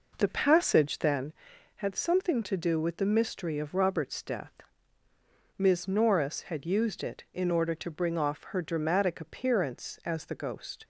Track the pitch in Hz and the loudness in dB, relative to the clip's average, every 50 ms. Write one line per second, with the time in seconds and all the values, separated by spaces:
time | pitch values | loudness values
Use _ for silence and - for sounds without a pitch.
0 | _ _ _ - 214 190 - - - 190 311 339 - - - 165 147 147 - - | _ _ _ 0 0 0 0 -2 4 4 4 4 4 4 4 4 4 4 -2 0
1 | - 156 147 135 131 151 - _ - - - - - _ _ - - 202 196 - | 0 0 0 0 -4 -6 -10 _ -20 -20 -20 -20 -20 _ _ -6 -6 -4 -4 -4
2 | - - 349 370 - - 294 233 214 - 202 175 - 170 165 160 156 170 165 - | -2 2 0 2 2 2 0 0 0 -2 -4 -2 0 0 0 2 0 -2 -2 0
3 | 196 202 214 220 226 - - - - 170 151 147 151 147 - 185 190 190 185 180 | 0 2 2 2 2 0 -4 -6 -6 -4 -2 -2 -4 -2 0 2 2 2 2 0
4 | 143 - - - - - 123 107 - - _ - - _ _ _ _ _ _ _ | -2 -2 -8 -12 -6 -6 -6 -6 -6 -12 _ -20 -20 _ _ _ _ _ _ _
5 | _ _ _ _ _ _ _ _ _ _ _ - 190 190 180 175 - 196 190 208 | _ _ _ _ _ _ _ _ _ _ _ 2 4 4 4 2 0 -2 2 2
6 | 226 226 202 170 143 147 - - - - 175 143 135 165 185 214 233 220 - - | 4 4 4 4 2 0 -4 -8 -8 -6 -8 -6 -2 0 0 2 2 0 -2 -4
7 | - 123 120 - - _ - 170 185 175 170 170 165 165 165 - - 175 151 - | -6 -6 -6 -8 -16 _ -4 -2 0 2 2 2 2 0 -2 -4 -6 -8 -4 -2
8 | 175 170 170 170 151 147 147 - - - - 185 165 - 165 160 151 156 170 196 | -2 0 0 0 0 0 -2 -4 -10 -4 -4 -4 -2 -2 -2 0 0 2 2 2
9 | 202 185 165 - 160 _ - - - 254 247 208 165 135 123 - - - - - | 2 0 -2 -4 -14 _ -10 -4 0 2 2 2 2 0 -4 -8 -12 -14 -14 -8
10 | _ - 165 156 - - 156 - 151 127 113 - - - - _ - | _ -4 -4 -4 -4 -8 -8 -6 -4 -6 -6 -6 -10 -14 -14 _ -14